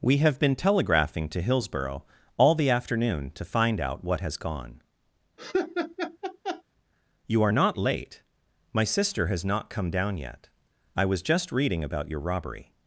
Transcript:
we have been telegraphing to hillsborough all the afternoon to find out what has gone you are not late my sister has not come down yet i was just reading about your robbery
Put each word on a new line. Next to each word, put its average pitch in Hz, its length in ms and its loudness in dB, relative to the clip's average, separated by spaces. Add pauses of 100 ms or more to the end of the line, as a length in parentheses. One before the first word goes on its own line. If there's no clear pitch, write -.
we 135 140 4
have 147 220 4
been 139 160 4
telegraphing 87 720 2
to 90 120 -4
hillsborough 82 600 -2 (320)
all 147 200 6
the 147 160 2
afternoon 113 640 0
to - 100 -8
find 113 340 0
out 67 240 -4
what 87 160 0
has 82 160 -4
gone 64 460 -8 (2500)
you 110 140 2
are 104 100 4
not 143 280 2
late 98 440 -4 (500)
my 110 120 2
sister 110 440 0
has 90 160 -2
not 101 260 -2
come 90 220 -2
down 95 260 -2
yet 64 320 -12 (460)
i 95 100 2
was 95 160 2
just 170 300 0
reading 120 320 0
about 76 240 -4
your 76 120 -4
robbery 73 520 -6 (140)